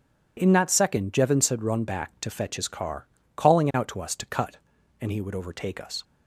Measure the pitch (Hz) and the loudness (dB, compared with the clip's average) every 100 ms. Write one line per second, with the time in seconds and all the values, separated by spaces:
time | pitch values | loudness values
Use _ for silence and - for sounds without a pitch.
0 | _ _ _ - 185 185 185 - 202 117 | _ _ _ 2 6 6 4 2 2 2
1 | 98 135 131 143 - 120 110 113 107 92 | 0 2 4 4 2 0 -2 -2 -2 -4
2 | 78 _ - - 104 - - - 85 73 | -6 _ -10 -6 -6 -6 -8 -6 -6 -6
3 | _ _ _ - 151 170 147 131 - 95 | _ _ _ 2 6 6 4 0 -4 -8
4 | 82 - - - 113 - _ _ _ _ | -8 -10 -6 -4 -4 -8 _ _ _ _
5 | 113 107 95 95 90 - 98 - - - | -6 -4 -4 -6 -8 -8 -8 -8 -10 -12
6 | - _ | -12 _